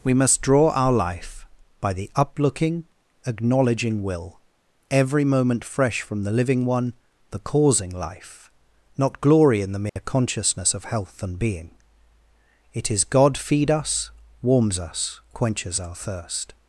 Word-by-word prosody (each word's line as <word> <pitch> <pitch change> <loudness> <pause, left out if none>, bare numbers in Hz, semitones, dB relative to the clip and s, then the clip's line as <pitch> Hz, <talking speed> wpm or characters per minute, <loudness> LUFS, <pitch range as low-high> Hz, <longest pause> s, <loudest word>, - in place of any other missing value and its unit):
We 130 - +2
must 130 -1 +5
draw 145 +4 +5
our 130 -2 +2
life, 90 -8 -3 0.3
by 100 -1 -2
the 95 +2 -9
uplooking, 145 +4 0 0.4
acknowledging 120 -2 0
will, 90 -3 -8 0.5
every 135 +2 +2
moment 125 -4 +1
fresh 130 -7 -1
from 105 -1 -7
the 100 - -4
living 125 +2 +1
one, 125 -1 -1 0.4
the - - -10
causing 135 -11 +2
life, 90 0 -12 0.5
not 135 -1 -1
glory 145 -7 +6
in 95 0 -6
the 100 - -6
mere 105 -1 -6
consciousness 100 -6 +1
of 100 - -11
health 110 -2 -7
and 90 -2 -8
being. 90 -8 -5 1.0
It 115 0 -4
is 100 -2 +4
God 135 0 +4
feed 145 +1 +1
us, 145 - -1 0.3
warms 120 -7 +3
us, 85 -3 -5
quenches 105 -6 -3
our 90 -1 -12
thirst. 90 -3 -7
120 Hz, 145 wpm, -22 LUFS, 100-135 Hz, 1.0 s, glory